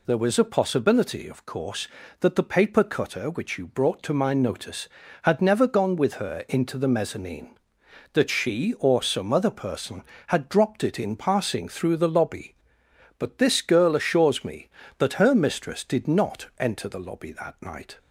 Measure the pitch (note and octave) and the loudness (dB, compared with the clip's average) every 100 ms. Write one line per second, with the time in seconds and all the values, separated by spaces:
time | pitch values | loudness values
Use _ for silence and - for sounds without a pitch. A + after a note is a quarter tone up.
0 | - A#2+ A#2 A#2 A3 - A#2+ C3 A2 A#3+ | 0 0 2 2 2 2 0 2 4 4
1 | F#3+ - F#2 - - F#2+ E2+ - - - | 2 -4 -10 -16 -12 -8 -8 -8 -12 -14
2 | - _ F3+ - F#3 F3 G#3+ - G3+ - | -20 _ 0 2 0 0 4 2 0 -4
3 | G#2 F#2 B2 E3+ - - F2 - C#3 - | -6 -6 -8 -8 -8 -10 -8 0 0 0
4 | - C#3+ C3+ C#3 B2 F#2 - - - - | -4 0 0 2 0 -2 -10 -12 -14 -20
5 | - - - D#3+ F#3+ G#3 B3+ G3+ F#3+ F3+ | -20 -2 0 4 2 4 4 2 2 2
6 | C3+ - F#2+ E2 - C3 B2+ C3 C3+ A#2 | 0 0 -8 -8 -2 -2 -2 -2 0 0
7 | G2+ G#2 F#2 D2 C#2 _ _ _ _ - | 0 -6 -10 -10 -14 _ _ _ _ -20
8 | _ D#3+ C3+ - B2+ G#2+ F#3+ - C#3 B2 | _ 0 2 0 -2 -2 -2 0 2 2
9 | - - G2 D3+ G3 - G2+ E2 - F#2 | 0 -4 0 0 0 -4 -10 -8 -10 -14
10 | - - - E3+ C3 G3 G#3+ - A2+ - | -16 -20 -4 -4 0 2 2 0 -6 -4
11 | G#2 A2 - G3 - A#2 - - E3 E3 | -8 -4 -2 -2 -2 -6 -8 -4 -2 0
12 | E3 E3 D#3 F#2 - _ _ _ _ _ | 2 2 0 -4 -16 _ _ _ _ _
13 | - _ A#2+ - C#3+ - - E3+ F3 D3+ | -20 _ -8 0 2 2 4 4 6 2
14 | - F3 D#3 B2+ F2+ - - - - _ | 2 4 4 2 -6 -12 -18 -20 -20 _
15 | - - G#3+ B3+ C3+ - - - - B2+ | -2 4 4 6 2 -2 -10 -12 -4 -2
16 | - E3+ G3 - - _ B2 G2+ G2+ F#2+ | 0 0 0 -6 -18 _ -4 -4 -8 -10
17 | F2+ F#2+ D#2+ D#2+ - - F#2 D2+ - - | -10 -12 -12 -12 -14 -12 -12 -12 -16 -20
18 | _ | _